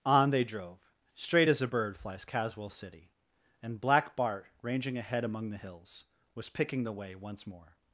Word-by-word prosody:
On 140 +1 +7
they 135 -3 +4
drove, 95 -6 -10 0.3
straight 165 -2 +5
as 150 -3 +5
a 130 - +2
bird 110 -5 -1
flies 95 0 -10
Caswell 110 -3 -4
City, 90 -4 -14 0.5
and 115 -2 -8
Black 145 +4 +5
Bart, 110 -6 -1 0.2
ranging 130 +1 -2
ahead 120 +1 -3
among 110 -1 -4
the 105 - -8
hills, 95 -3 -14 0.3
was - - -8
picking 145 -5 -1
the 110 -2 -4
way 100 -2 -10
once 105 +2 -12
more. 85 -5 -16
110 Hz, 180 wpm, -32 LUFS, 100-125 Hz, 0.5 s, On